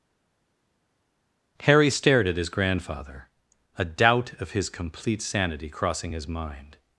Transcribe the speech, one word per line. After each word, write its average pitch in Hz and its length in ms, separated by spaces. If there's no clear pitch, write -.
Harry 147 280
stared 127 380
at 87 100
his 85 140
grandfather, 80 800
a 98 60
doubt 117 560
of 90 100
his 95 180
complete 104 540
sanity 80 480
crossing 85 420
his 80 160
mind. 73 520